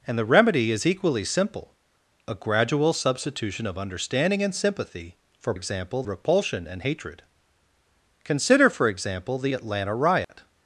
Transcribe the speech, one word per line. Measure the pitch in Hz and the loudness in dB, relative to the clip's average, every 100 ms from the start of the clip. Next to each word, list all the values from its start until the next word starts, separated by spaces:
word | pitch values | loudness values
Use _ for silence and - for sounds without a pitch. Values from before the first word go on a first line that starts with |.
| - | -4
And | 117 | -4
the | |
remedy | 110 160 233 156 113 | 6 6 6 2 0
is | 110 | 0
equally | 165 185 175 117 | 0 0 0 0
simple | 95 - 208 92 - _ _ _ _ _ - | 0 0 -2 -4 -14 _ _ _ _ _ -12
a | |
gradual | 104 110 107 120 147 156 | -8 0 2 2 2 0
substitution | 160 131 127 151 - 107 92 | 2 0 0 -6 -6 -6 -4
of | 110 90 | -6 -4
understanding | 98 90 - 127 170 202 | -6 -6 -4 0 2 2
and | 202 | -2
sympathy | 185 202 202 107 87 87 - _ _ | 0 -2 -2 -8 -10 -14 -18 _ _
for | - | -6
example | 90 90 98 90 127 104 | -6 -4 -6 -4 -6 -4
repulsion | 95 - 180 190 98 80 | -4 0 2 0 -6 -8
and | 92 | -6
hatred. | 135 143 78 73 _ _ _ _ _ _ _ _ _ _ | -6 -6 -10 -16 _ _ _ _ _ _ _ _ _ _
Consider, | - 147 - 269 262 | -4 -2 4 6 6
for | - 120 | 4 0
example, | 92 104 92 92 131 | 0 -6 -6 -6 -4
the | 135 | -2
Atlanta | 131 113 101 98 | -4 -4 -4 -2
riot. | 113 156 180 85 - _ _ | 0 2 0 -2 -12 _ _